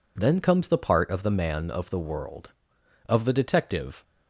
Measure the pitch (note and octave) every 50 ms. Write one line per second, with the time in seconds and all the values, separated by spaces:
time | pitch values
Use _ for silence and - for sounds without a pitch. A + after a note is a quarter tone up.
0 | _ _ _ - G2+ C3 E3+ F#3+ - - F3+ F3+ E3+ - E3+ - - - F2+ E2
1 | F2 - F#2+ F#2+ G2 G#2 G2+ F#2 E2+ D#2+ D2+ D#2 D#2+ E2 A1+ E2+ F2 - - F#2
2 | D#2+ D#2 D#2+ D2+ C#2+ - D2 C#2+ - - _ _ _ _ _ _ _ _ _ _
3 | _ - A2+ A2+ A2+ B2+ B2 C3+ B2+ - - E3+ - - - E2 C2 C2 - -
4 | _ _ _ _ _